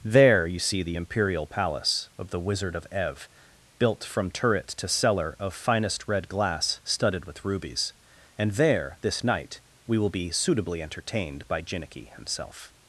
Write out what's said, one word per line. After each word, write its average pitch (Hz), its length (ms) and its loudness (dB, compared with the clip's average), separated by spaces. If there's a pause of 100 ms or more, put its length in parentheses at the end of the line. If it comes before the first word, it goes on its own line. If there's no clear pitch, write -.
"There 113 420 8
you 87 100 -4
see 92 240 -2
the 85 160 -4
imperial 87 500 0
palace 78 720 -2
of 95 140 -10
the 90 80 -4
Wizard 92 340 -2
of 82 160 -8
Ev, 82 380 -4 (520)
built 113 260 2
from 95 260 -2
turret 104 380 0
to - 200 -8
cellar 92 520 2
of 98 160 -6
finest 110 520 0
red 98 220 -2
glass 92 540 -2
studded 92 440 0
with 87 200 -14
rubies, 92 480 -4 (440)
and 107 140 2
there, 98 480 2
this - 240 -2
night, 95 380 -2 (260)
we 113 100 2
will 104 120 2
be 87 220 -2
suitably 87 520 0
entertained 78 640 -6
by 82 140 -2
Jinnicky 78 520 -10
himself." - 600 -12 (160)